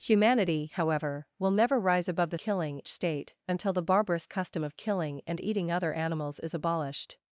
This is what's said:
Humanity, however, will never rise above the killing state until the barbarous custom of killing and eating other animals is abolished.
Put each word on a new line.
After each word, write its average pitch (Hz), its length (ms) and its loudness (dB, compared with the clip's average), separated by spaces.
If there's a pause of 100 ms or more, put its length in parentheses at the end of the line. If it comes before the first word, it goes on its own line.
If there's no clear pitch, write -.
Humanity, 208 680 4
however, 151 560 0 (100)
will 190 140 2
never 233 260 4
rise 180 300 2
above 170 220 0
the 165 80 -4
killing 160 500 -2
state - 480 -4 (140)
until 185 240 0
the 175 100 0
barbarous 185 420 2
custom 175 380 -4
of 147 140 -6
killing 160 500 -4
and 170 140 -4
eating 190 280 -2
other 175 240 0
animals 156 460 -4
is - 160 -6
abolished. 156 640 -4 (160)